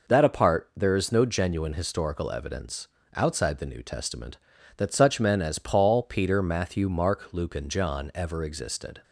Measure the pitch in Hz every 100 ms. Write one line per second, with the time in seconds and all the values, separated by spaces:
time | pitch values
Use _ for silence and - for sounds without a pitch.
0 | _ 123 147 - 95 82 - - 98 95
1 | 95 113 123 110 92 82 78 78 82 -
2 | 78 73 85 60 - - - - - _
3 | _ - 143 - 78 73 71 62 - 62
4 | - - 57 - _ _ - - 101 -
5 | 139 - 107 104 78 - - 101 101 120
6 | - - 92 98 90 85 87 - 98 85
7 | 90 101 - 87 85 - 71 95 87 69
8 | 73 - 87 80 78 78 55 - - -
9 | _